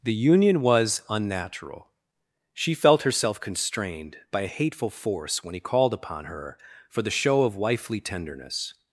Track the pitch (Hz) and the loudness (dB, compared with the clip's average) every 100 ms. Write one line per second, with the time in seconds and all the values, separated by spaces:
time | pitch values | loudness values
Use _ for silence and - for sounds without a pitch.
0 | 117 110 131 180 202 180 123 117 113 - | -2 2 6 6 6 4 6 6 4 -2
1 | - 107 104 95 92 - 71 - - _ | -2 -2 -2 -4 -6 -10 -14 -14 -18 _
2 | _ _ _ _ _ - - 160 151 151 | _ _ _ _ _ -6 -4 4 6 6
3 | 135 - 113 104 - 90 - - 98 80 | 4 0 -2 -2 -6 -4 -4 -4 -4 -6
4 | 78 - _ 101 95 - 151 - 113 - | -12 -16 _ -4 -4 -2 -2 -2 -6 -4
5 | 110 95 76 - 87 90 - 127 131 110 | -6 -4 -4 -6 -6 -10 -2 2 2 0
6 | - 78 78 78 73 - - - _ - | -8 -10 -10 -10 -12 -14 -20 -20 _ -4
7 | 107 - 139 139 127 98 107 120 - 110 | -2 -2 2 2 2 0 -2 -2 -4 -8
8 | - 95 80 67 64 - - - _ | -6 -8 -8 -12 -10 -10 -10 -14 _